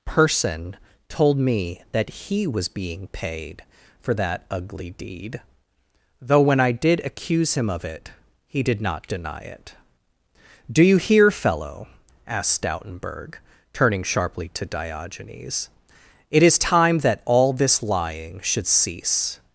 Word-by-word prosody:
person 95 - +1 0.3
told 145 -2 +2
me 105 -10 -2
that 110 -1 -2
he 200 0 -5
was 95 - -3
being 90 -1 -10
paid 80 -1 -10 0.4
for - - -2
that - - -4
ugly 95 -1 -9
deed: 95 +2 -13 0.8
though 145 +3 +4
when 140 -1 +4
I 125 -1 +4
did 160 +8 +1
accuse 165 -2 -2
him 120 -7 -2
of 85 -3 -7
it 80 -1 -12 0.4
he 140 - -3
did 120 -5 -1
not 95 -8 -5
deny 75 -6 -8
it." - - -17 1.0
"Do 135 +8 +5
you 190 +2 +7
hear, 210 +3 +6
fellow?" 75 - -4 0.4
asked - - -1
Stoutenburg, 90 0 -5 0.4
turning 95 -2 +1
sharply 90 - -3
to - - -7
Diogenes, 80 +3 -8 0.6
"it 155 +2 +4
is 170 -2 +8
time 170 -1 +4
that - - 0
all 125 +2 +4
this 135 -1 +3
lying 85 -4 -5
should - - -1
cease. - - +2
110 Hz, 135 wpm, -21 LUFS, 85-145 Hz, 1.0 s, is